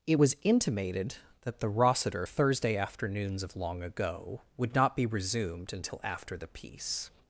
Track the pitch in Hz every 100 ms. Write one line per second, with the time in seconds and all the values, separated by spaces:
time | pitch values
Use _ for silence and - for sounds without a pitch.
0 | - 156 143 - 196 240 175 101 95 92
1 | 101 - - _ - - 110 104 123 127
2 | 107 92 90 - 139 131 117 101 98 -
3 | 110 101 98 98 92 98 87 87 87 -
4 | 92 85 87 101 _ - 120 131 131 -
5 | 120 110 92 113 95 85 90 95 - -
6 | 101 90 - 90 82 - - - - -
7 | - _